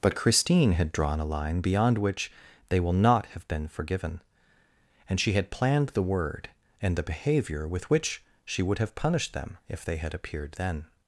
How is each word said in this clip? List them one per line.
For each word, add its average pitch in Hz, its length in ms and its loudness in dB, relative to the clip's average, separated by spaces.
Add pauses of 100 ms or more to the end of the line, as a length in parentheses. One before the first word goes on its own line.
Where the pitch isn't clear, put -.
But 95 140 2
Christine 131 580 4
had 80 180 2
drawn 76 280 0
a 78 60 -2
line 76 360 -2
beyond 104 360 2
which 101 340 -2 (380)
they 95 100 2
will 87 140 2
not 107 340 4
have - 200 -16
been 78 200 -4
forgiven; 82 540 -6 (880)
and 95 120 0
she 107 140 0
had 95 180 0
planned 139 380 2
the - 120 0
word 90 480 -2 (320)
and 90 140 0
the 82 80 -2
behavior 80 640 -2
with 90 220 -6
which - 340 0 (200)
she - 180 -4
would 98 180 0
have 110 160 -2
punished - 380 -2
them 71 240 -2 (120)
if - 160 -8
they 82 120 -2
had 78 160 -4
appeared 73 420 -8
then. 85 280 -2 (240)